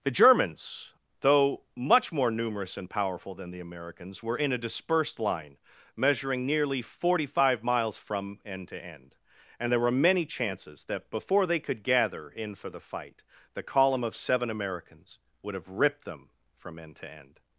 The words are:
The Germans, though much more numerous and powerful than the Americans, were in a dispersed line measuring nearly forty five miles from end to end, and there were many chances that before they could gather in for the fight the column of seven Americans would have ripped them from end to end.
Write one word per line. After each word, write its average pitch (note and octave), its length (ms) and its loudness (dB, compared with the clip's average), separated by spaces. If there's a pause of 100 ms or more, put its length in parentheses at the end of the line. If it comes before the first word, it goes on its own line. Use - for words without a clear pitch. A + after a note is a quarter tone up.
The C3+ 80 0
Germans, D3 840 4 (240)
though C#3 420 4 (140)
much E3 360 4
more C3 200 2
numerous A2 440 -4
and F#2 140 -8
powerful F#2+ 460 -2
than F2+ 160 -8
the F2+ 80 -10
Americans, F2 640 -12
were A2+ 160 -2
in C#3+ 160 0
a B2 40 0
dispersed C#3+ 640 -2
line D#2+ 380 -2 (360)
measuring C3 520 0
nearly C#3+ 360 0
forty F3 440 0
five C3 380 2
miles A#2+ 340 0
from G2 480 -6
end F#2+ 240 -8
to F2 120 -10
end, C#2 360 -18 (420)
and A#2+ 140 0
there A#2+ 60 4
were A#2+ 120 4
many E3 340 4
chances F#2+ 600 -6
that G2+ 240 -6
before F#3 360 0
they E3 140 0
could A#2+ 240 -6
gather G2+ 460 0
in G#2+ 260 -8
for G2 140 -12
the F2 100 -10
fight D#2+ 440 -12 (320)
the G2+ 80 -8
column C3+ 420 2
of A2 100 -4
seven B2 340 -2
Americans F#2+ 680 -8 (260)
would G2+ 100 -6
have F2+ 140 -8
ripped A2+ 380 0
them D2+ 240 -12 (260)
from E2 240 -12
end D#2 160 -14
to D2 160 -14
end. C#2 300 -20 (160)